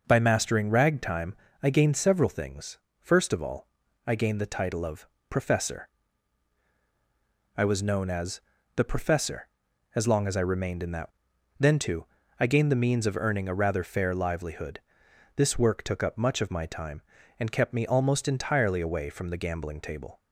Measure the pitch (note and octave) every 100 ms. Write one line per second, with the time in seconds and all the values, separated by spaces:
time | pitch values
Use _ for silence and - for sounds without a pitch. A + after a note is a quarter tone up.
0 | - A#2 A#2 A2 - A2 G#2 A2+ D3+ C#3+
1 | - E2+ E2+ - _ _ C#3+ C3+ D3+ C#3+
2 | G3 F#3+ A#2+ - C#2 C#2 - - _ _
3 | - F3+ - F#2 C#2 C2+ _ _ _ _
4 | - A2+ A2+ G#2 G#2 - F#2 F2 E2+ D2+
5 | - _ _ C3+ - B2 - - - _
6 | _ _ _ _ _ _ _ _ _ _
7 | _ _ _ _ _ - G#2 G2 G#2 G2+
8 | F#2+ F2 F2+ - _ _ _ - A#2+ A#2+
9 | - D3+ - - - _ _ _ _ A#2+
10 | A2+ G#2+ G2+ F#2+ F2+ F#2 F#2 F2 E2+ E2
11 | - _ _ _ _ _ C#3 D3+ - E2
12 | - _ _ _ B2 C#3+ D3+ B2+ A#2+ B2
13 | G#2+ F2+ A2 G2+ F#2+ F#2 G2+ F#2+ E2+ G#2
14 | F#2 F#2 F2 E2+ E2+ - D2+ - _ _
15 | _ _ _ - C#3+ - A#2 G#2 - G2+
16 | F#2+ - A#2+ - G#2 F2 D#2+ - D#2+ D2
17 | _ _ - _ A2+ - B2 A#2+ A2+ C3
18 | C3+ C#3+ - C3 - D3 G#2+ F#2 E2 E2
19 | D2 - F2 F2 F2 E2 D2+ D2+ - D2+
20 | B1+ - _